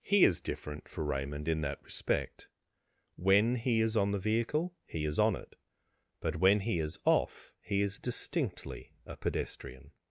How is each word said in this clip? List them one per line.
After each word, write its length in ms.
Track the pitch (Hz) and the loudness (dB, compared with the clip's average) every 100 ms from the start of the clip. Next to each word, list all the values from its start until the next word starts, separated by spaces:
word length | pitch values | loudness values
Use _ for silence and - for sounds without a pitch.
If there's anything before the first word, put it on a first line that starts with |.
He 220 | - 202 | 0 4
is 180 | 143 85 | 4 4
different 480 | - 71 - 76 - | -4 -4 -6 -8 -8
for 160 | - | -4
Raymond 420 | 76 67 69 73 76 | 0 0 -2 -4 -2
in 140 | 78 | 0
that 220 | 73 71 | -2 -4
respect. 680 | - - - 80 69 - - _ _ _ _ _ _ | -6 -6 0 -2 -2 -14 -20 _ _ _ _ _ _
When 400 | - 90 101 113 | -2 4 4 4
he 260 | 123 123 113 | 0 0 2
is 140 | 110 | 2
on 160 | 110 101 | 2 0
the 80 | 101 | 0
vehicle, 540 | 104 113 113 151 175 _ | 0 0 0 -2 -2 _
he 200 | _ 80 | _ -2
is 140 | 76 78 | 0 2
on 160 | 107 | 2
it, 200 | 67 - - _ _ _ _ _ _ | 0 -8 -18 _ _ _ _ _ _
but, 180 | 82 78 | -4 2
when 240 | 92 104 | 4 4
he 180 | 101 87 | 0 -2
is 180 | 78 - | -2 0
off, 480 | - 147 65 - - _ | 2 2 0 -10 -20 _
he 200 | - 101 | -4 0
is 180 | 101 - | 0 -2
distinctly 920 | 123 - - 175 120 - 82 64 64 _ | -6 -6 -4 -2 -2 -4 -8 -8 -10 _
a 100 | - | -12
pedestrian. 760 | - 90 76 69 - 67 65 67 _ _ | -4 -2 0 -4 -6 -12 -12 -16 _ _